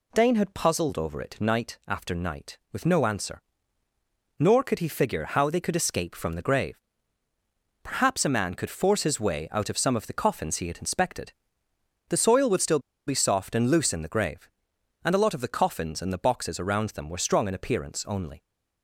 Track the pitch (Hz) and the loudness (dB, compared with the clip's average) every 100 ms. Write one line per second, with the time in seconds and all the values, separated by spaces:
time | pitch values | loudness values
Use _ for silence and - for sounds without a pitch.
0 | _ 214 240 226 202 - 165 165 156 - | _ 4 4 4 0 2 0 2 -2 -2
1 | 78 73 - - 107 113 113 - - 98 | -4 -6 -10 -2 0 0 -2 -14 -8 -8
2 | - 87 87 76 - - _ 107 160 175 | -4 -4 -4 -6 -14 -20 _ -4 0 2
3 | 117 104 - - _ _ _ _ _ _ | 2 -2 -8 -10 _ _ _ _ _ _
4 | _ _ _ _ 156 247 - - 160 - | _ _ _ _ 4 4 2 -4 -4 0
5 | 131 87 76 - 147 175 - 165 - - | 0 0 -2 0 0 0 -2 -2 -2 -2
6 | 87 - 90 82 107 135 82 - _ _ | -6 -6 -6 -4 0 0 0 -10 _ _
7 | _ _ _ _ _ _ _ _ - - | _ _ _ _ _ _ _ _ -10 0
8 | 262 - 156 123 90 - - - 185 202 | 0 2 0 2 0 -4 -8 0 2 2
9 | 160 - 104 76 80 107 104 101 139 117 | 0 0 0 0 -2 -4 -2 0 0 0
10 | - - 214 - 78 - 85 85 - - | -4 -2 -2 0 -6 -4 -6 -6 -4 -2
11 | 180 - - _ _ _ _ _ _ _ | -2 -4 -14 _ _ _ _ _ _ _
12 | _ 165 - 247 269 185 - 156 - _ | _ 2 6 6 6 2 2 0 0 _
13 | - 135 - 98 - 117 120 165 - 82 | -4 0 2 0 0 0 4 4 2 -2
14 | 80 113 90 - - _ _ _ _ _ | -2 -2 -2 -4 -18 _ _ _ _ _
15 | 165 196 214 151 120 - 190 - 82 78 | 0 2 2 0 -6 0 0 0 -6 -4
16 | 92 92 127 120 - 87 90 101 107 - | -4 0 0 0 -4 -4 0 0 0 -6
17 | 76 87 - 185 104 92 - 110 71 - | -8 -4 2 2 2 -4 -2 -2 -2 -8
18 | - 101 82 69 _ _ _ _ | -4 -4 -4 -10 _ _ _ _